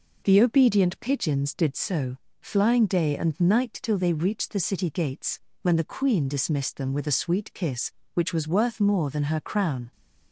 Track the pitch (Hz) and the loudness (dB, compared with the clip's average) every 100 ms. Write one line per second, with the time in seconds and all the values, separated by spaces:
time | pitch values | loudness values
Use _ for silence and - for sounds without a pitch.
0 | _ _ - 196 233 269 254 202 180 - | _ _ 4 4 6 6 4 4 2 0
1 | 240 269 - 139 139 - 156 - - 175 | -4 -2 0 0 -2 0 -2 -2 -4 -2
2 | 127 127 - _ - 202 214 247 208 180 | -4 -6 -16 _ -4 0 2 2 2 2
3 | 156 - 165 151 175 220 262 - - 202 | 0 0 -2 2 2 2 0 -8 -4 0
4 | 180 156 180 220 - 202 - 180 175 - | 0 0 -2 -2 -6 -4 -4 -2 -2 -2
5 | 151 131 - - - - 180 165 165 - | -4 -4 -10 -10 -16 -4 0 0 -2 -2
6 | 277 202 139 135 - 143 139 - 135 139 | 0 2 0 -2 -2 -2 -4 -6 -4 -4
7 | 143 - - 185 208 - 170 123 - - | -4 -4 -2 -4 -4 -6 -4 -4 -8 -12
8 | - - 170 165 151 180 240 - 202 202 | -6 -4 -2 -4 0 0 0 0 0 2
9 | 143 147 143 156 - 208 180 131 120 _ | 0 -2 -2 -2 -2 -2 -2 -2 -8 _
10 | _ _ _ | _ _ _